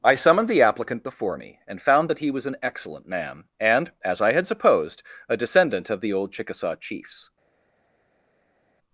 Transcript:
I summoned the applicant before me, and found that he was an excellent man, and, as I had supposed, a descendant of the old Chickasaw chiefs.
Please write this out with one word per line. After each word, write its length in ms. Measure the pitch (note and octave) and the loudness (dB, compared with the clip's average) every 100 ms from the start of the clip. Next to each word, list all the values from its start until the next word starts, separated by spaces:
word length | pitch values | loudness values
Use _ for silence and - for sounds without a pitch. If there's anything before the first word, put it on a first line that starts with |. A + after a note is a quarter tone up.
I 120 | A#2 | 4
summoned 340 | C3+ E3 F3+ A3+ | 4 4 4 4
the 140 | F#3+ | 4
applicant 400 | A2+ - A2+ A#2+ | 4 2 -6 -6
before 340 | C3 - G2+ D2+ | -8 -6 -6 -6
me, 220 | G#1+ - - | -12 -20 -16
and 120 | G2+ | -4
found 300 | - C#3 D#3+ | 2 2 2
that 120 | D3+ | -2
he 120 | D3+ | -2
was 160 | C3+ C3+ | -4 -8
an 80 | C3 | -6
excellent 460 | C3 - F#2 D2 - | -8 -8 -14 -16 -8
man, 360 | F#2 D2 C#2+ - _ | -8 -8 -12 -20 _
and, 320 | A2 A#2 E3+ _ | 2 2 0 _
as 160 | G2 F2+ | -4 0
I 100 | G#2 | 2
had 160 | D3 F#3 | 2 -2
supposed, 560 | A3 G#3+ G#2 D2+ - - - - | 0 2 2 0 -12 -20 -20 -6
a 80 | A2 | -4
descendant 540 | A#2 F#3 E3 F#2+ F2+ | 2 2 2 -2 -4
of 80 | G2 | -6
the 140 | A2 | -2
old 180 | F#2+ G2 | -4 -4
Chickasaw 460 | - A2 F#2 F2+ E2 | -8 -12 -8 -8 -8
chiefs. 540 | - G#2 - - - _ _ _ _ _ _ _ _ _ _ _ _ _ _ _ _ | -10 -14 -12 -14 -14 _ _ _ _ _ _ _ _ _ _ _ _ _ _ _ _